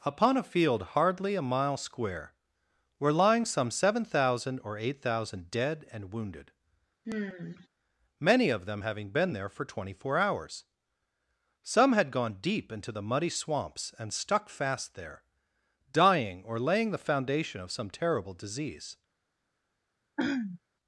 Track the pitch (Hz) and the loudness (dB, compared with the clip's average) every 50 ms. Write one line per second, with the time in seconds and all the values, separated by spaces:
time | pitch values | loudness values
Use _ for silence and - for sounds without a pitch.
0 | - 147 135 - 208 247 269 247 180 - - 175 165 151 120 104 92 - - 147 | -2 -4 2 4 4 4 6 4 0 0 2 4 4 4 4 2 0 0 2 4
1 | 160 180 185 180 190 196 202 190 135 123 127 131 139 143 139 - - - - - | 4 4 2 0 -4 -4 -2 -2 -2 0 0 0 2 0 -2 -4 -6 -10 -4 -4
2 | 117 101 90 82 71 - _ _ _ _ _ _ _ _ _ _ _ _ _ _ | -2 -2 -2 -6 -10 -12 _ _ _ _ _ _ _ _ _ _ _ _ _ _
3 | - 147 151 165 190 208 226 233 - - - - 127 120 - - - 196 214 240 | 0 2 4 6 6 6 6 4 2 0 0 0 0 0 0 2 2 4 4 2
4 | 220 - - 147 131 127 123 120 - 131 131 131 - 107 107 107 110 127 143 - | -4 0 2 2 4 4 2 0 -2 -4 -6 -6 -6 -8 -6 -2 -2 -4 -4 -2
5 | - 123 113 113 110 - - 92 85 85 - 117 123 147 160 151 - - - 107 | -2 0 0 0 -2 -4 -8 -12 -10 -4 0 0 0 0 -2 -6 -10 -14 -12 -12
6 | 98 92 104 113 110 101 82 71 - - _ _ _ _ _ _ _ _ _ _ | -10 -8 -6 -6 -6 -6 -8 -12 -16 -20 _ _ _ _ _ _ _ _ _ _
7 | _ 226 220 214 202 190 180 180 170 170 175 - - _ _ _ _ _ _ _ | _ -6 -6 -4 -4 -6 -8 -12 -12 -12 -14 -16 -20 _ _ _ _ _ _ _
8 | _ _ _ _ 143 175 226 254 240 170 117 101 87 101 104 104 101 113 104 107 | _ _ _ _ 4 4 4 6 4 2 0 -2 -2 -6 -6 -4 -4 -4 -6 -6
9 | 104 98 98 147 180 185 131 98 98 98 - - 147 - - 117 95 95 95 _ | -8 -2 0 0 2 2 0 -4 -6 -8 -6 -8 -10 -8 -6 -8 -8 -8 -10 _
10 | - 135 139 165 196 208 160 92 80 - - - - _ _ _ _ _ _ _ | -4 -2 0 2 2 0 0 -4 -6 -10 -14 -16 -18 _ _ _ _ _ _ _
11 | _ _ _ _ _ _ _ _ _ _ _ _ _ - - 214 254 277 247 214 | _ _ _ _ _ _ _ _ _ _ _ _ _ 2 6 6 6 8 6 4
12 | 180 135 127 127 120 113 101 95 98 175 214 185 - - 110 104 98 - 107 107 | 2 2 0 0 0 0 -2 -2 -2 -2 -2 -2 -4 -6 -10 -8 -8 -8 -8 -6
13 | 101 104 123 147 165 170 - - - - 151 135 101 78 - - - - - - | -2 0 0 0 0 -2 -4 -6 -4 -2 -2 -2 -2 -4 -8 -10 -12 -12 -10 -10
14 | 113 104 - - - - 202 208 208 - - - 143 135 135 123 - - _ 98 | -8 -8 -6 -8 -2 0 0 0 0 -4 -6 -4 -2 -2 -2 -4 -8 -14 _ -12
15 | 85 76 73 - _ _ _ _ _ _ _ _ _ _ _ _ _ _ - 156 | -12 -12 -14 -16 _ _ _ _ _ _ _ _ _ _ _ _ _ _ 4 6
16 | 175 196 190 160 117 98 90 90 92 110 113 113 123 151 185 220 226 220 175 139 | 6 8 6 4 0 -2 -6 -10 -8 -6 -4 -2 0 2 2 2 2 0 -4 -4
17 | - - 147 139 131 131 139 151 160 - - 98 92 92 - - 113 95 - - | 0 0 0 0 2 0 0 -2 -2 -4 -8 -10 -8 -8 -6 -6 -6 -8 -6 -2
18 | 170 170 160 113 90 98 92 87 104 104 104 131 156 127 80 - - - - _ | 0 0 0 0 -2 -6 -12 -12 -10 -10 -8 -6 -6 -8 -8 -10 -14 -16 -18 _
19 | _ _ _ _ _ _ _ _ _ _ _ _ _ _ _ _ _ _ _ _ | _ _ _ _ _ _ _ _ _ _ _ _ _ _ _ _ _ _ _ _
20 | _ _ _ - 254 277 277 254 220 190 175 - _ _ _ _ _ | _ _ _ -2 -2 0 0 -2 -4 -6 -8 -12 _ _ _ _ _